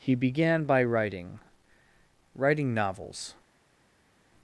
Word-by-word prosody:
He 130 - +2
began 160 +6 +1
by 135 -3 +4
writing 105 -7 -3 1.0
writing 140 -1 +1
novels. 100 -4 -5
130 Hz, 80 wpm, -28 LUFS, 110-145 Hz, 1.0 s, by